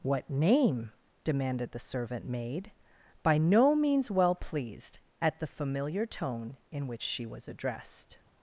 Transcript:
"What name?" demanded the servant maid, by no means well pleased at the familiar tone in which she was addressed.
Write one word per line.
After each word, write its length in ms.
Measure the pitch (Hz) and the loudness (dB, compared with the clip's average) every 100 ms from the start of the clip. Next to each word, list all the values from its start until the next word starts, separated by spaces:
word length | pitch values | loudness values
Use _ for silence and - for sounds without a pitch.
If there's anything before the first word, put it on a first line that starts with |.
"What 280 | 131 135 - | 0 -2 -2
name?" 580 | 139 160 269 247 123 110 - _ _ | 2 4 6 4 2 -6 -12 _ _
demanded 480 | - 139 131 127 123 | -2 0 0 -2 -4
the 60 | 120 | -8
servant 460 | - 127 120 123 | -6 -6 -4 -6
maid, 460 | - 123 117 143 196 _ _ _ - _ | -6 -6 -4 -6 -8 _ _ _ -20 _
by 160 | 165 156 | 2 4
no 380 | 160 208 277 | 6 8 6
means 340 | 302 294 277 254 | 6 4 2 2
well 240 | 185 180 | 2 4
pleased 680 | 180 - 151 120 - - - _ _ | 2 -2 -4 -4 -10 -16 -20 _ _
at 200 | - - | -2 -2
the 60 | 156 | -10
familiar 580 | - 139 139 143 180 | -4 -4 -2 -2 -2
tone 500 | 220 - 156 117 113 127 _ | -4 -4 -4 -4 -8 -12 _
in 160 | 143 139 | -6 -6
which 160 | 117 | -4
she 220 | - - | -4 -4
was 240 | 113 110 - | -6 -8 -12
addressed. 680 | 104 131 113 - - - - _ _ | -6 -6 -6 -10 -12 -12 -18 _ _